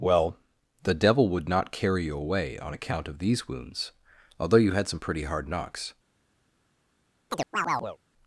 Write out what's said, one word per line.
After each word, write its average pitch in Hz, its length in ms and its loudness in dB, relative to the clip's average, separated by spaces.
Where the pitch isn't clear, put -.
"Well, 87 340 4
the 95 100 2
devil 107 360 6
would 87 180 -2
not 92 240 0
carry 95 340 -2
you 73 120 -4
away 82 400 -4
on - 160 -10
account - 360 -6
of 76 120 -12
these 110 280 0
wounds - 440 -10
although 87 160 4
you 107 160 8
had 98 160 0
some 82 120 -6
pretty 78 240 -4
hard 76 240 -4
knocks. - 460 -8